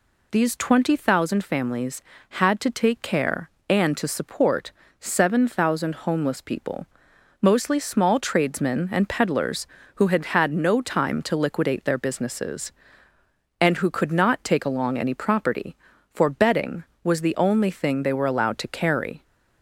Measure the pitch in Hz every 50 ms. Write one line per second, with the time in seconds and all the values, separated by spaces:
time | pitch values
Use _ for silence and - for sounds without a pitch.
0 | _ _ _ _ _ _ - 220 233 240 - _ - - 247 254 254 - 294 -
1 | - - 196 175 165 165 196 202 190 - 160 139 127 123 123 120 123 131 - -
2 | _ - - - _ _ - - 185 185 214 208 - 262 - - - 226 240 _
3 | - - - 151 131 - - - 165 _ _ _ _ - 196 208 185 156 147 -
4 | - 147 - - 165 _ - - 277 165 117 73 - - _ _ _ _ _ _
5 | - - - - 180 180 220 240 247 233 - - 170 160 160 156 165 160 156 -
6 | - 175 165 165 151 135 131 - _ - - - _ - - - - _ _ _
7 | _ _ _ _ _ _ _ _ - 190 202 240 - - 294 285 - - - 214
8 | 180 180 214 269 - - - 180 147 139 143 - 147 131 123 139 175 185 190 185
9 | 202 - - - 233 190 143 113 76 62 - - - _ - - - _ _ -
10 | 202 185 185 170 156 - - 180 160 147 147 - 156 175 208 262 254 - - 175
11 | 139 139 143 156 160 - 175 156 151 143 - - 160 143 135 - _ - 135 123
12 | - 135 131 - 120 120 - - - - 73 - - - _ _ _ - - _
13 | _ _ _ _ _ _ _ _ _ _ _ _ 175 175 175 - 190 175 - -
14 | 175 147 165 170 185 226 262 - _ - 170 147 - 139 131 127 127 127 131 127
15 | - 131 127 - - - 214 214 _ - - - - - - _ _ _ _ _
16 | _ _ _ - 165 147 139 _ 214 226 226 - 69 65 - 175 - _ _ _
17 | _ 170 170 160 165 165 - - 180 196 208 220 208 190 180 - - 147 135 135
18 | 139 139 135 135 139 139 131 123 110 110 110 - - - - - 175 165 151 123
19 | - - - - _ _ _ _ _ _ _ _